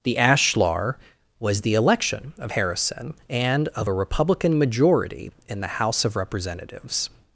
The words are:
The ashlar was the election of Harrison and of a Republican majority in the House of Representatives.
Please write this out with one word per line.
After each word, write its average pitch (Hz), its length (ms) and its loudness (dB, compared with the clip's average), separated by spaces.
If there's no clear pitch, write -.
The 120 140 0
ashlar 113 800 2
was 104 220 -2
the 107 140 0
election 147 640 0
of 113 120 -10
Harrison 110 640 -4
and 127 400 0
of 107 200 -4
a 101 60 0
Republican 156 680 2
majority 139 760 2
in 101 120 -8
the 95 160 -6
House 113 280 0
of 107 120 0
Representatives. 87 920 -6